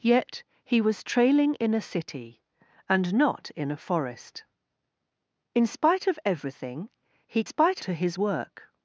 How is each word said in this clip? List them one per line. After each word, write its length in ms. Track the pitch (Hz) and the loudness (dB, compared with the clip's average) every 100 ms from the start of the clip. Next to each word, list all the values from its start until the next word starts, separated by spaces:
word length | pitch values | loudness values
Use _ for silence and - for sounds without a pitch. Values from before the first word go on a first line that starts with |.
Yet 400 | 226 240 - - _ _ | 4 2 2 -16 _ _
he 180 | _ 233 | _ 2
was 220 | 214 214 | 2 -2
trailing 500 | - 247 247 285 294 | -2 2 4 4 2
in 200 | 294 226 | 0 -2
a 60 | 220 | -2
city 600 | - 175 - 135 117 - _ _ _ _ - | -4 -8 -6 -12 -14 -18 _ _ _ _ 0
and 240 | 190 180 | 0 2
not 380 | 208 285 - - | 2 2 0 -10
in 140 | - 139 | -6 -6
a 80 | 147 | -6
forest. 640 | - 175 131 120 - - _ _ _ _ _ _ _ _ _ _ _ | -2 -2 -2 -8 -16 -20 _ _ _ _ _ _ _ _ _ _ _
In 140 | 240 233 | 0 0
spite 400 | - 311 370 - | 2 2 2 -2
of 100 | 320 | -2
everything 640 | 208 170 135 - 127 131 214 _ _ _ _ | -4 -4 -6 -8 -10 -10 -12 _ _ _ _
he 160 | - | -4
spite 400 | 165 - 330 381 | -4 2 2 2
to 140 | - | -6
his 260 | 160 180 180 | -2 -2 -2
work. 540 | 208 156 - - - _ | -2 -4 -6 -14 -20 _